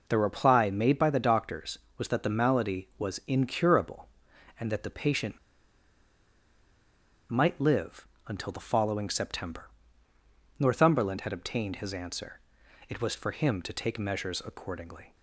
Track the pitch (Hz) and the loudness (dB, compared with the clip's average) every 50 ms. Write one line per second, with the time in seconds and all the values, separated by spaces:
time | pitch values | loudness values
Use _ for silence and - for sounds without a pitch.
0 | _ _ 120 110 104 101 - - - 135 127 120 110 101 95 101 113 127 143 135 | _ _ 2 2 2 2 0 4 6 6 8 8 6 4 0 2 2 2 4 4
1 | 160 156 143 131 113 123 113 110 - - 87 78 - - - - _ _ _ - | 2 2 2 2 4 4 4 2 2 -4 -12 -10 -10 -12 -14 -14 _ _ _ -8
2 | 120 - 123 113 - 107 107 110 120 127 131 127 107 101 95 92 92 _ _ - | -4 -2 -2 -2 -2 -2 0 2 2 4 4 2 0 0 -4 -6 -8 _ _ -6
3 | 104 95 92 - _ - 135 131 131 123 - - 165 175 170 117 85 - - - | -6 -4 -4 -8 _ 0 2 2 2 0 0 0 4 4 4 4 4 0 -10 -16
4 | - - _ _ _ _ - - - - - - 113 110 107 101 - - - - | -18 -20 _ _ _ _ -20 -20 -20 -20 -12 -8 -4 -4 -4 -4 -4 -8 -10 -2
5 | - 147 139 - - 104 - - _ _ _ _ _ _ _ _ _ _ _ _ | 0 0 0 0 -4 -6 -8 -10 _ _ _ _ _ _ _ _ _ _ _ _
6 | _ _ _ _ _ _ _ _ _ _ _ _ _ _ _ _ _ _ _ _ | _ _ _ _ _ _ _ _ _ _ _ _ _ _ _ _ _ _ _ _
7 | _ _ _ _ _ - 117 120 143 175 - - 139 151 139 101 82 87 - - | _ _ _ _ _ -2 2 2 2 2 2 2 2 2 4 2 0 -4 -14 -20
8 | - _ _ _ _ - 110 95 - 104 90 90 - - - 113 107 107 104 104 | -20 _ _ _ _ -10 -8 -6 -6 -8 -8 -8 -4 0 2 2 2 2 0 -2
9 | 104 98 - - 101 - - - 101 85 82 - - - - _ _ _ _ _ | -4 -4 -4 -4 -4 -4 -4 -8 -8 -8 -10 -12 -16 -18 -20 _ _ _ _ _
10 | _ _ _ _ _ _ _ _ _ _ _ - 143 127 113 - 165 165 160 131 | _ _ _ _ _ _ _ _ _ _ _ 0 0 0 4 6 6 6 6 4
11 | 107 95 95 101 - 107 101 87 - - - 120 110 98 92 - 104 98 95 90 | 2 0 -2 -4 -6 -6 -8 -6 -8 -6 -4 -4 -4 -4 -6 -6 -8 -8 -8 -8
12 | 90 87 - - - - - - _ _ _ _ - - - - - _ 101 98 | -8 -8 -8 -10 -10 -12 -16 -20 _ _ _ _ -20 -20 -20 -20 -14 _ -6 -4
13 | 117 107 - - - 107 - - 156 143 107 90 87 - - - - 113 - - | -4 -4 -4 -2 -4 -6 -2 0 0 0 0 0 -4 -8 -10 -4 -4 -4 -2 -2
14 | 104 98 98 92 - 92 85 - - - - - - 98 90 85 85 85 82 - | -4 -2 -4 -4 -4 -6 -6 -6 -8 -10 -14 -10 -8 -8 -8 -8 -10 -14 -16 -18
15 | - - _ _ | -18 -20 _ _